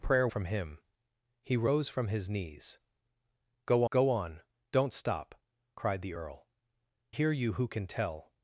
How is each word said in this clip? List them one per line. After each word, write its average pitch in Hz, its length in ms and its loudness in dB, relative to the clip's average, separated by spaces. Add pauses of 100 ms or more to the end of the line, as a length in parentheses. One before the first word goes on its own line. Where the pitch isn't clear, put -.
Prayer 127 280 4
from 101 180 -2
him; 85 320 -2 (640)
he 127 140 0
rose 139 320 2
from 120 180 -2
his 98 220 -2
knees. 85 500 -6 (880)
"Go; 120 220 4
go 131 200 4
on; 87 320 -2 (300)
don't 135 220 2
stop!" - 420 -2 (400)
cried 98 260 -2
the 90 120 -6
earl. 80 360 -10 (640)
"Hear 156 220 0
you 123 220 0
who 123 140 0
can 101 180 -4
tell!" 85 460 -4 (120)